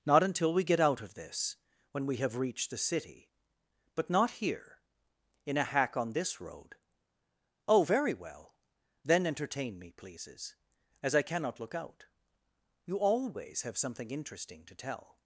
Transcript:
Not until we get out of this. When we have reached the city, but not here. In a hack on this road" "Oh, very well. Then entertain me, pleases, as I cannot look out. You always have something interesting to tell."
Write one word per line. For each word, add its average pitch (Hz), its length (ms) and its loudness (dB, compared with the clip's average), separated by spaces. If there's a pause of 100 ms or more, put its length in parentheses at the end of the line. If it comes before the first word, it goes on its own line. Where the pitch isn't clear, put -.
Not 156 180 8
until 170 300 2
we 185 100 2
get 165 160 4
out 147 220 4
of 104 120 -12
this. - 440 -8 (340)
When 139 140 -4
we 135 120 -2
have 117 200 -2
reached 131 320 -2
the - 80 -8
city, - 540 -4 (640)
but 160 140 0
not 202 220 4
here. - 500 -6 (640)
In 143 120 0
a 143 60 2
hack 135 340 2
on 117 160 -2
this 175 260 -2
road" 78 360 -14 (920)
"Oh, 208 160 8
very 220 300 2
well. 80 440 -12 (460)
Then 175 240 4
entertain 139 500 -4
me, 87 140 -14
pleases, - 640 -16 (480)
as 135 100 0
I 147 80 6
cannot 156 380 -4
look 117 160 -10
out. - 300 -10 (800)
You 180 120 -4
always 202 680 0
have 117 140 -6
something 123 320 -4
interesting 107 560 -10
to - 100 -20
tell." - 500 -10